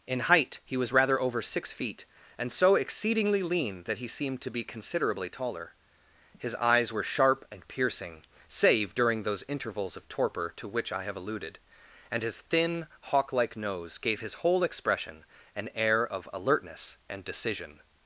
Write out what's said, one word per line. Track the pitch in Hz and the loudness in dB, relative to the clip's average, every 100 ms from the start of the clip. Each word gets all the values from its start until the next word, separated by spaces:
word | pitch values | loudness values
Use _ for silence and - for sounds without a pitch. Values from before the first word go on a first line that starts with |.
| - | -2
In | 127 | -2
height | 123 175 131 - | 4 4 4 -8
he | - 131 | -6 -2
was | 120 | 4
rather | 131 131 135 | 4 4 2
over | 127 117 | 2 -2
six | - 175 - | -2 -4 -4
feet, | - 123 - - _ - - | -6 -8 -8 -18 _ -20 -8
and | 120 | -6
so | - 185 | 4 6
exceedingly | 185 135 - 214 220 208 202 | 6 2 -2 0 2 2 0
lean | 175 175 120 92 | 0 0 0 -4
that | 87 110 | -6 -4
he | 120 | -4
seemed | - 139 131 | -4 -2 -2
to | 131 | -4
be | 117 | -6
considerably | 113 117 - 170 131 95 90 | -6 -8 -4 0 0 0 -4
taller. | - 127 87 85 _ _ _ _ _ _ - | -4 -4 -4 -10 _ _ _ _ _ _ -8
His | 120 | -6
eyes | 110 117 120 113 | 0 4 6 4
were | 110 | -2
sharp | 101 - 135 131 - | -2 4 4 4 -4
and | 98 - | -18 -12
piercing, | - 127 - 90 80 _ - - | -2 -2 -2 -8 -12 _ -20 -6
save | - 196 120 101 | 4 6 6 2
during | - 120 113 | 2 2 2
those | 104 101 - | 0 -2 -4
intervals | 143 117 104 95 | -6 -4 -4 -4
of | 90 - | -6 -8
torpor | - 120 - 85 - | 0 0 0 -6 -6
to | 104 | -4
which | 113 - | -4 -2
I | 95 | -4
have | 95 95 | -4 -6
alluded; | 95 107 80 - _ - - - - | -6 -6 -6 -12 _ -20 -20 -20 -6
and | 113 | -2
his | 113 - | -2 -4
thin, | - 165 165 170 160 - | 0 0 0 -2 -8 -16
hawk | - 139 - | 0 0 2
like | 127 120 | 0 0
nose | 110 107 92 85 - | -2 -4 -4 -6 -4
gave | 113 107 | -2 -2
his | 110 - | -6 -2
whole | 175 180 | 2 2
expression | 175 - 107 98 - 80 - - - | 0 0 0 0 -2 -12 -20 -20 -12
an | 104 110 | -8 -8
air | 113 110 110 120 | 0 2 4 2
of | 98 - | -4 -6
alertness | 95 101 147 87 80 - - _ | -4 0 0 0 -8 -8 -10 _
and | 98 | -10
decision. | 92 87 117 98 80 73 _ _ | -6 -4 -4 -4 -10 -16 _ _